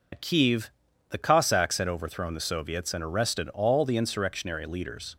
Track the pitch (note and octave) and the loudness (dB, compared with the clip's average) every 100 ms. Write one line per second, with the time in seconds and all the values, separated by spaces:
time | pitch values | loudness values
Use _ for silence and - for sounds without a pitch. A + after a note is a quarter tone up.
0 | _ - - E3+ B2+ A#2 - _ _ _ | _ -14 0 4 4 4 -2 _ _ _
1 | _ - - D#3+ - G2 E2+ - F2+ E2+ | _ -6 4 6 6 2 2 0 -2 -2
2 | E2 - F2 D#2+ - E2+ D2+ E2+ - F2+ | -6 -6 -4 -4 -4 -4 -4 -6 -4 -6
3 | D#2+ F#2+ A#2 - E2 - A2 C#3 C#3 A2+ | -2 0 0 -2 -6 0 2 4 2 0
4 | A#2 - F#2+ - F#2 D#2+ D#2 F2 D#2 A#1 | 0 -2 -2 -2 -6 -6 -4 -6 -6 -8
5 | - | -12